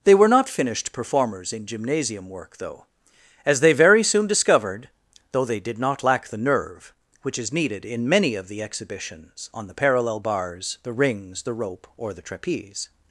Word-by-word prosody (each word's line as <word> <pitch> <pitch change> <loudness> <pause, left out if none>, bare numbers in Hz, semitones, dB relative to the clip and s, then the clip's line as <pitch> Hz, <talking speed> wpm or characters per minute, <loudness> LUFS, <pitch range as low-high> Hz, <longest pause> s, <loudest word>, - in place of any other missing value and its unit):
They 200 - +9
were 210 +2 +7
not 260 +2 +5
finished 115 -4 -3
performers 115 -7 -2
in 110 -2 -11
gymnasium 115 -3 -4
work, 95 0 -16
though, - - -12 0.6
as 145 -2 +3
they 160 +1 +7
very 205 +8 +8
soon 210 -1 +3
discovered, 110 - +2 0.4
though 130 0 0
they 115 -4 -4
did 115 +1 -8
not 135 +2 -2
lack 130 -2 +1
the 110 - -10
nerve, 140 +5 -2 0.3
which 135 - -5
is 120 +2 -6
needed 145 - -3
in 120 +1 -5
many 190 - +4
of 95 -3 -8
the 105 +2 -9
exhibitions 90 -6 -11
on 110 -3 -11
the 90 - -20
parallel 125 -5 +1
bars, 95 -4 -5
the 125 - -9
rings, 100 -9 -2
the 120 - -5
rope, 105 -6 -9
or - - -8
the - - -18
trapeze. - - -8
120 Hz, 185 wpm, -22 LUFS, 105-140 Hz, 0.6 s, They